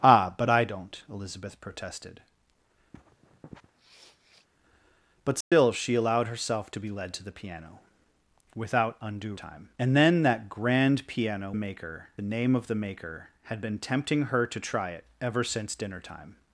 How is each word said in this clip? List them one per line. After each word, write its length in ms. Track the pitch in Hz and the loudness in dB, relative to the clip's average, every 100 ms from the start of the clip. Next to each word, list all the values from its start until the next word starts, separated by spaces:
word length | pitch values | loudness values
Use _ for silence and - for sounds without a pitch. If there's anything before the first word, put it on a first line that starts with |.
"Ah, 300 | 131 113 92 | 10 8 6
but 140 | 90 117 | 0 4
I 140 | 117 | 4
don't," 400 | 113 98 92 - - | 2 -4 -12 -16 -12
Elizabeth 540 | 101 95 92 98 - | -10 -10 -10 -14 -12
protested; 600 | 101 - 92 - - - _ _ _ _ _ _ _ - _ _ _ _ - - _ _ _ - - _ _ - _ _ _ _ _ _ _ _ | -14 -12 -12 -12 -16 -20 _ _ _ _ _ _ _ -20 _ _ _ _ -20 -20 _ _ _ -20 -20 _ _ -20 _ _ _ _ _ _ _ _
but 120 | - 127 | -4 -2
still 360 | - 170 123 | 6 8 8
she 220 | - - | 4 0
allowed 320 | 120 113 117 113 | 2 4 2 0
herself 440 | 117 - 113 101 | -6 -4 -4 -4
to 80 | 107 | -10
be 100 | 107 | -8
led 240 | 101 92 | -8 -8
to 120 | - | -10
the 60 | 98 | -12
piano, 500 | - 101 85 80 - _ _ _ _ _ _ _ | -14 -14 -12 -16 -20 _ _ _ _ _ _ _
without 400 | 113 110 123 113 - | -10 0 0 0 -4
undue 340 | 110 104 107 | -8 -8 -8
time. 340 | 98 80 76 98 - | -10 -12 -16 -20 -2
And 180 | 127 139 | 2 6
then 260 | 156 175 | 6 6
that 280 | 151 113 104 | 4 2 -4
grand 560 | 104 117 127 135 139 - | -4 0 4 4 2 -2
piano, 460 | - 110 101 98 | -2 -2 -4 -6
maker 560 | 107 104 95 82 80 - | -6 -6 -8 -12 -12 -16
the 80 | - | -8
name 320 | 101 113 127 | -6 0 2
of 120 | 127 - | 2 0
the 80 | |
maker 560 | 110 101 95 82 80 - _ | -4 -4 -8 -12 -12 -16 _
had 140 | - 110 | -10 -6
been 200 | 110 104 | -6 -6
tempting 460 | - 131 143 147 | -2 -2 2 0
her 200 | 147 127 | 2 0
to 160 | 120 107 | 0 -4
try 300 | - 113 92 | -4 -4 -4
it 140 | 82 _ _ | -8 _ _
ever 240 | 123 117 | -2 0
since 320 | 117 113 104 | 0 -4 -6
dinner 260 | - 101 90 | -6 -8 -8
time. 340 | - 78 78 - _ | -14 -16 -16 -20 _